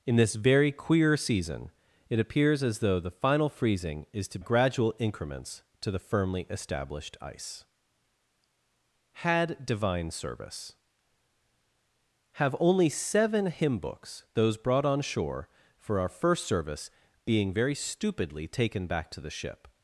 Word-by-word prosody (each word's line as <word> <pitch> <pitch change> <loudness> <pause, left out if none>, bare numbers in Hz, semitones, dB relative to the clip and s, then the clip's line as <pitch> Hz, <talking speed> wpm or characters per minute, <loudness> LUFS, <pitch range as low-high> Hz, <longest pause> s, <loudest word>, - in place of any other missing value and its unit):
In 125 - +1
this 115 -3 +6
very 135 +6 +6
queer 155 +1 +4
season 90 - -2 0.4
it 115 - 0
appears 145 +4 +3
as 115 -4 0
though 95 -6 +2
the 90 +1 -9
final 145 +6 +3
freezing 90 - -2
is 100 -2 -5
to 100 - -10
gradual 120 +2 +2
increments 75 - -6 0.2
to - - -3
the - - -3
firmly 95 -3 -2
established 75 +3 -7
ice. - - -11 1.5
Had 170 -5 +1
Divine 95 -9 -2
Service. - - -9 1.6
Have - - 0
only 175 0 +6
seven 215 +4 +2
hymn 150 - 0
books, - - -11
those 110 -1 +3
brought 130 +5 +1
on 140 0 +2
shore 135 - -4 0.3
for 100 -3 -2
our 90 - -1
first 175 - +1
Service 75 - -3 0.3
being 105 -5 +1
very 130 +6 +1
stupidly 80 - -4
taken 105 -6 -2
back 85 -1 -4
to - - -11
the - - -11
ship. - - -9
115 Hz, 135 wpm, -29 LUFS, 90-145 Hz, 1.6 s, this